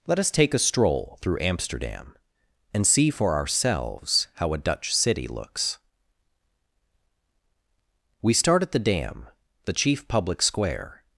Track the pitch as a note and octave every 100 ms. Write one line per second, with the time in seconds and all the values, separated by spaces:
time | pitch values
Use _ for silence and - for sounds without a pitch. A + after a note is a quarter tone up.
0 | - F3 G3 - D3+ B2+ - - G2+ C#2
1 | G1+ - - E2+ F2 F2+ - A#1+ A1+ G1+
2 | - - _ _ _ _ _ G#2 G2+ -
3 | D3+ - G2+ D2+ C#2+ - B2+ E2+ A#1 G1+
4 | - - - - E2 D2+ E2 D2+ - -
5 | - - B1 A#1 - - - - _ _
6 | _ _ _ _ _ _ _ _ _ _
7 | _ _ _ _ _ _ _ _ _ _
8 | _ _ A2+ A#2 - F3+ F3+ C3+ G#2+ F#2
9 | B1 - - _ _ _ - F2 C#3 C#3+
10 | - A2+ F2 E2+ - - G2 A1 G1+ -
11 | _